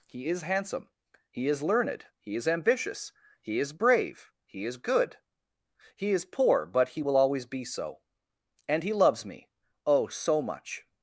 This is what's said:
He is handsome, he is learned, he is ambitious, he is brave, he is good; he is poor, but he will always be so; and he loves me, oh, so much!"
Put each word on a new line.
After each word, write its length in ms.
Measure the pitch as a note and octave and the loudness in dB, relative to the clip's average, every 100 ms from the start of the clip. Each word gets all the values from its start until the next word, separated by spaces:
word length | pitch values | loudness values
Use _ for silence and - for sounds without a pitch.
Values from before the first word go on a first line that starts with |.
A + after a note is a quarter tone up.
| _ | _
He 200 | B2 C3+ | -8 -4
is 140 | F3+ | -4
handsome, 480 | D#3+ F#3+ G3 - - _ _ _ _ | -2 -4 -4 -8 -8 _ _ _ _
he 160 | - C3+ | -4 -2
is 140 | C#3+ | 0
learned, 460 | D#3 A3+ G3 C2+ - _ | 0 0 0 -6 -12 _
he 160 | - | -6
is 120 | A2 D#3 | -2 -2
ambitious, 640 | E3 E3+ B3+ - - - _ _ _ | 0 2 0 -2 -8 -14 _ _ _
he 180 | - A2 | -6 -4
is 120 | C#3 | -4
brave, 600 | D#3 A#3+ A#3 E2+ - - _ | 0 4 4 2 -10 -20 _
he 200 | _ F#2+ | _ -8
is 120 | A2 B2 | -8 -6
good; 420 | - B3+ F#2+ - _ _ _ _ _ _ - | -2 0 0 -6 _ _ _ _ _ _ -20
he 140 | _ G3+ | _ -2
is 160 | F#3 | -2
poor, 400 | - - B3 G#2+ | -2 2 4 4
but 240 | D#2+ A#2+ B2+ | 2 2 2
he 140 | - | 0
will 160 | C#3+ C3+ | 2 4
always 260 | C3+ C#3 | 4 2
be 220 | B2 C3 A#2+ | -4 -8 -8
so; 340 | - D#2 - _ _ _ _ _ _ - | -8 -8 -10 _ _ _ _ _ _ -4
and 160 | D#3+ | -2
he 80 | F3 | -2
loves 320 | G#3+ E3+ A2+ | 4 4 4
me, 240 | G2+ D2 _ _ _ _ | -12 -14 _ _ _ _
oh, 220 | - C#3+ G#2+ | 2 2 2
so 340 | - - D#3 | -4 0 0
much!" 460 | A#2+ C#2 - - _ _ | -2 -8 -12 -16 _ _